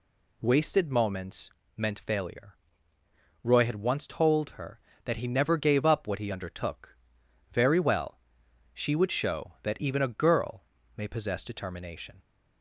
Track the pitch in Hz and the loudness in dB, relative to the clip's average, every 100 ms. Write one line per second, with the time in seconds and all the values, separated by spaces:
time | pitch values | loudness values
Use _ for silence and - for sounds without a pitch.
0 | _ _ _ _ 113 131 151 196 165 127 | _ _ _ _ 2 4 4 0 2 2
1 | 110 98 92 - - _ _ - 110 101 | 2 -2 -4 -6 -8 _ _ -4 -4 -4
2 | - 104 87 - 104 _ _ _ _ _ | -2 -2 -2 -10 -20 _ _ _ _ _
3 | _ _ _ _ 120 123 117 107 107 143 | _ _ _ _ 4 6 4 0 -2 -2
4 | - - 160 156 147 - 85 - _ _ | -6 2 2 4 -2 -10 -14 -14 _ _
5 | - 113 120 127 143 165 151 143 156 156 | -6 -4 0 0 2 2 4 4 4 2
6 | - 101 104 92 87 - 104 - - _ | 0 -4 -4 -6 -8 -4 -6 -6 -18 _
7 | _ _ _ _ _ - 127 170 147 95 | _ _ _ _ _ 2 4 4 2 0
8 | 73 _ _ _ _ _ _ - - 151 | -2 _ _ _ _ _ _ -8 -2 0
9 | 185 - 101 80 - - - 107 143 135 | 0 0 -2 -4 -8 -8 -6 -2 -2 0
10 | 131 110 160 156 - - _ _ _ - | -2 2 2 4 0 -8 _ _ _ -8
11 | 107 117 101 90 - - 95 90 87 82 | -6 -4 -2 -4 -6 -8 -8 -8 -10 -10
12 | - 95 _ _ _ _ | -14 -18 _ _ _ _